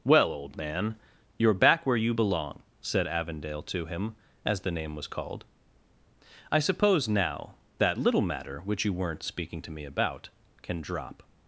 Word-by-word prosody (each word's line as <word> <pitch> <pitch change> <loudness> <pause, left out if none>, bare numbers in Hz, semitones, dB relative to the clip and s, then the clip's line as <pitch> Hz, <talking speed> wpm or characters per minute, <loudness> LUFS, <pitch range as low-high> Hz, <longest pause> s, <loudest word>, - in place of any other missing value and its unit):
"Well, - - +7
old 70 -1 -9
man, 90 +9 -3 0.4
you're 115 -1 +6
back 165 - +7
where 125 -3 +3
you 115 +1 +2
belong," 115 -4 0 0.2
said - - +1
Avondale 80 -3 -4
to 85 -3 -4
him, 95 +7 -5 0.3
as 105 -3 +1
the 95 - -2
name 80 -2 -5
was 75 - -6
called. - - -7 1.1
"I 155 - +6
suppose 185 - +4
now, 105 -4 0 0.2
that - - +3
little - - +4
matter, 70 +1 -4
which 105 +2 -1
you 100 - +2
weren't 90 -3 -3
speaking - - -5
to - - -10
me 75 -1 -8
about, 70 0 -2 0.3
can 85 -2 -5
drop?" 75 - -7
90 Hz, 165 wpm, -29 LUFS, 80-110 Hz, 1.1 s, Well